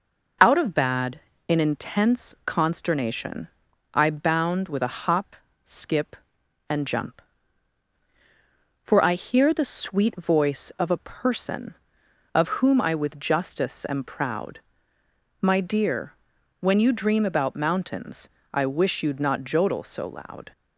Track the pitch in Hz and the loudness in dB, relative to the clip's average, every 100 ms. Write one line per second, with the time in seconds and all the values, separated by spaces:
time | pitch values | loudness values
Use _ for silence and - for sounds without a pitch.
0 | _ _ _ _ 190 302 269 156 131 127 | _ _ _ _ 6 6 2 2 2 2
1 | 127 131 _ _ - 165 156 147 - 208 | -2 -6 _ _ 0 2 2 -2 -4 2
2 | 214 247 - - - - 160 170 - 147 | 2 2 -4 -10 -4 0 0 0 -2 -2
3 | 117 - - - 165 _ _ _ _ - | -2 -4 -8 -8 -12 _ _ _ _ 0
4 | 156 151 160 165 165 180 185 139 127 - | 2 2 0 2 0 -2 -2 -2 -2 -2
5 | - 175 - - _ _ _ - - 151 | 0 0 -2 -20 _ _ _ -14 -2 -2
6 | 156 - _ _ _ _ _ 147 139 117 | -2 -12 _ _ _ _ _ -4 -2 -4
7 | 104 - _ _ _ _ _ _ _ _ | -4 -14 _ _ _ _ _ _ _ _
8 | _ _ _ _ _ _ _ _ - 202 | _ _ _ _ _ _ _ _ 2 4
9 | 175 175 - 254 285 320 285 - - 190 | 4 0 0 4 4 2 -4 -6 -4 0
10 | 214 - - 156 147 143 - - 160 175 | 0 -2 2 4 2 -2 -12 -4 -2 -2
11 | - - 254 233 - - - - _ _ | -4 -4 -2 -2 -6 -8 -10 -16 _ _
12 | _ _ _ - 165 - 262 269 160 160 | _ _ _ 0 0 2 2 4 2 -2
13 | 147 143 - 160 190 - 131 - - 139 | -4 -4 -2 -2 -2 -4 -6 -4 -6 -6
14 | 127 - 135 110 - - _ _ _ _ | -6 -6 -4 -4 -8 -16 _ _ _ _
15 | _ _ _ _ 190 190 180 214 202 117 | _ _ _ _ 0 0 0 0 0 -2
16 | - _ _ _ _ _ 185 202 233 233 | -6 _ _ _ _ _ 2 4 4 2
17 | 208 214 208 160 135 143 151 185 175 - | 0 2 2 0 0 0 0 0 -2 -8
18 | - - - _ _ 139 135 143 190 - | -10 -16 -20 _ _ -2 -2 0 0 0
19 | 151 139 143 131 131 156 190 107 - - | -4 0 -2 -2 0 0 0 -2 -6 -8
20 | - - - - - _ _ | -8 -8 -14 -16 -16 _ _